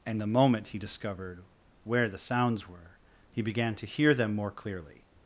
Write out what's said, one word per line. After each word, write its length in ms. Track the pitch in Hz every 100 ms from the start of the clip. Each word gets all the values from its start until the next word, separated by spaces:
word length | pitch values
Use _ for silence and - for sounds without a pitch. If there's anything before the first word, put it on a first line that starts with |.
And 140 | - 110
the 80 | 107
moment 420 | 120 135 117 104
he 100 | 104
discovered 640 | 101 - 104 92 92 90 90 _ _ _
where 260 | 107 120 113
the 80 | 92
sounds 500 | - 123 123 107 -
were, 300 | 87 82 - _ _ _
he 100 | -
began 340 | 110 110 117
to 100 | 107
hear 280 | 107 - 151
them 220 | 131 107
more 160 | 107 104
clearly. 540 | - 107 90 76 - _ _